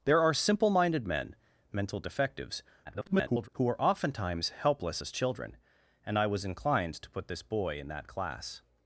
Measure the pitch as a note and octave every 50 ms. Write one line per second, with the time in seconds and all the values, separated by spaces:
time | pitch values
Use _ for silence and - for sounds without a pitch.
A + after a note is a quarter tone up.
0 | _ C#3 D3+ E3 E3 D#3+ D#3 - - - G#3 G#3 A3 G#3+ G3 F3+ F3 F3 E3 D3
1 | A2+ F#2 D#2+ C#2+ B1 - - _ _ _ _ _ _ _ - G2+ G2+ - - G2
2 | - E2+ - - C#3 C3 - - C2+ - - - _ _ _ _ _ - - -
3 | - - F#3+ F#3+ - - B2 A#2+ - - _ - B2+ A#2+ A#2+ - C3 F3 G3 -
4 | - D3+ C#3 - G2+ F2+ F2 E2+ F2 - - - - D3 C#3+ - F2 E2 E2 -
5 | D2 - - - B2+ B2+ B2 - A#1+ G#1+ - - _ _ _ _ _ _ _ _
6 | _ A2 G#2 G#2 G#2+ G#2+ G2+ G2 G2+ F#2+ F2+ - - D3 C#3+ A2 F2+ E2 D#2 -
7 | - - _ G2 F2+ - F2+ - - _ A2 G#2+ F#2+ E2+ D2 D2 C#2 C#2+ D2+ D2+
8 | D2 - - G2 F#2+ E2 B1+ A1+ - - - - _ _ _ _ _